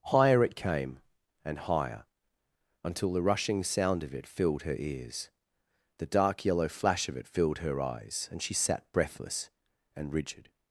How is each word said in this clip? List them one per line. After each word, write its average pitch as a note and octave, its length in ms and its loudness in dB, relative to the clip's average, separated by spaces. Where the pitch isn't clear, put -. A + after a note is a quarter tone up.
Higher C3+ 380 6
it - 120 0
came C2+ 460 -4
and D#2 140 -6
higher C#2 480 -2
until F2+ 300 -2
the F2+ 80 2
rushing G2 420 2
sound F#2 400 0
of C2+ 100 -8
it C#2 140 -10
filled D#2+ 360 0
her D2+ 140 -2
ears, C2 520 -8
the - 80 -4
dark G2 400 2
yellow F2 220 2
flash F#2 420 0
of C2+ 80 -8
it - 100 -10
filled D#2 320 2
her C#2+ 220 -2
eyes A#1 500 -6
and E2+ 100 -8
she - 120 -4
sat - 380 -2
breathless - 580 -2
and D2 180 -6
rigid.... - 360 -4